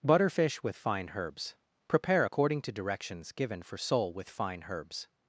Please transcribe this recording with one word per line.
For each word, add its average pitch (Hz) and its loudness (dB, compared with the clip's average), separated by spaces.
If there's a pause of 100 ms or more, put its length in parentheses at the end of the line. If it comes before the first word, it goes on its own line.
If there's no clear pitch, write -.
BUTTERFISH 165 4
WITH 107 -2
FINE 95 -2
HERBS - -6 (300)
Prepare 165 4
according 143 0
to 123 -6
directions 98 -6
given 107 -4
for - -12
Sole 101 0
with 92 -10
Fine 92 -4
Herbs. - -8 (180)